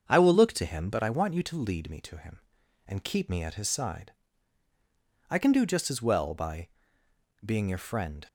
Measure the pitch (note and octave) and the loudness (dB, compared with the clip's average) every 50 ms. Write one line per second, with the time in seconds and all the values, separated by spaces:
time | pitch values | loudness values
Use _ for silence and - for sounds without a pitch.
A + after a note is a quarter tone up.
0 | _ - C3 E3 F3+ F3 E3+ G3+ A3+ A3+ - - F2+ D#2+ - D#2 E2 G2 A2+ A2+ | _ 6 6 8 8 8 8 8 6 6 4 -6 -6 -4 -4 -4 -4 -2 -2 -2
1 | A2 A2 A2+ D3+ G3 G#3 D#3+ F3 F3 - E3+ E3 B2 G2+ F2+ E2 D2+ D2+ D#2 D2+ | -2 -2 -2 -2 -2 -2 -2 -4 -4 -4 -6 -4 -4 -2 -4 -4 -6 -10 -12 -14
2 | - - - D#2 - - - - _ _ _ _ _ _ _ _ _ - G2+ G2 | -14 -16 -18 -16 -16 -18 -20 -20 _ _ _ _ _ _ _ _ _ -8 -8 -8
3 | _ - - G3+ F#3 - F#2 F2 E2 D#2+ - G#2 G#2 - - - C3 G2+ D#2+ - | _ -4 -4 -4 -2 -2 -4 -4 -4 -6 -8 -6 -4 -4 -4 -4 -4 -6 -6 -10
4 | - - _ _ _ _ _ _ _ _ _ _ _ _ _ _ _ _ _ _ | -14 -20 _ _ _ _ _ _ _ _ _ _ _ _ _ _ _ _ _ _
5 | _ _ _ _ _ _ D3+ F#3 - C#4 C4+ C4+ A#3+ F3+ F#3 E3 - - C#3 - | _ _ _ _ _ _ -4 2 2 4 4 4 2 2 0 -2 -2 -4 -6 -2
6 | A2+ A#2 G#2 E2+ D2 D2+ D#2 D#2+ E2 D#2+ D#2 D#2+ E2+ _ _ _ _ _ _ _ | 2 2 2 2 2 -2 -4 -6 -6 -6 -6 -8 -12 _ _ _ _ _ _ _
7 | _ _ _ _ _ _ _ _ - G#2 A2+ G#2+ G#2 F#2+ F#2 F2+ - - - A2 | _ _ _ _ _ _ _ _ -6 -2 -2 0 0 -2 -2 -4 -6 -6 -4 -4
8 | F#2 D2+ D2 D2 - - | -4 -4 -8 -12 -16 -18